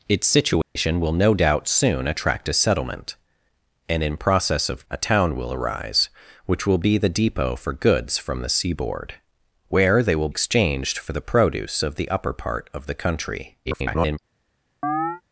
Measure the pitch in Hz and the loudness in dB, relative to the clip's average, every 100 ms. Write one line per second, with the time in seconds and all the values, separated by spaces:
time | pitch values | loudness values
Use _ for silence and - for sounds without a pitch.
0 | - 101 - 147 - 85 - - 82 87 | 0 0 4 2 4 0 0 -2 0 2
1 | 80 82 104 98 80 76 - - 131 69 | 2 4 4 4 4 2 0 2 2 2
2 | 67 78 - 58 - 73 - 98 64 50 | -2 -2 -2 -2 -2 0 2 0 -2 -8
3 | - - _ _ _ _ _ _ - 82 | -14 -18 _ _ _ _ _ _ -4 -2
4 | 78 73 - 95 - 73 - 67 - - | 0 0 0 2 2 -2 -2 -6 -8 -8
5 | - 107 87 64 62 65 58 - 55 - | 0 2 2 0 -4 -4 -4 -6 -4 -2
6 | - - - - - 90 - 92 101 107 | -2 -8 -20 -14 -2 0 2 2 4 2
7 | 98 87 110 - 65 60 - 69 117 73 | 2 2 0 0 -2 -2 -6 0 2 2
8 | 64 - - 64 62 - 90 76 60 50 | 0 -6 -4 -6 -2 -2 -2 -2 -4 -6
9 | - - _ _ _ _ _ 90 95 110 | -10 -16 _ _ _ _ _ 2 4 4
10 | 113 80 76 - - 120 90 67 67 - | 4 2 0 -2 0 2 2 0 -4 -8
11 | - 73 - 120 95 55 52 - 76 73 | -6 -6 0 4 4 0 -6 -4 -4 -4
12 | 82 95 65 60 60 57 - 71 69 73 | -4 -2 -4 -6 -6 -6 -8 -12 -8 -4
13 | 90 80 - 55 - _ - 80 60 60 | -2 -2 -6 -8 -10 _ -8 -4 -2 0
14 | 80 76 _ _ _ _ _ _ 719 403 | 0 -2 _ _ _ _ _ _ -4 -2
15 | 415 453 _ | -4 -6 _